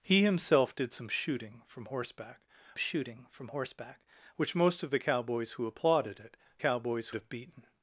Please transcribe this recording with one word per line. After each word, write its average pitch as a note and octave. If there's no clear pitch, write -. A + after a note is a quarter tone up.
He F#3+
himself E3
did B2+
some A2+
shooting A2+
from A#2+
horseback A#2+
shooting A#2+
from B2+
horseback, C3
which -
most F3
of C3+
the C3+
cowboys A#2+
who A#2+
applauded A2+
it A2
cowboys A#2+
have A2
beaten. -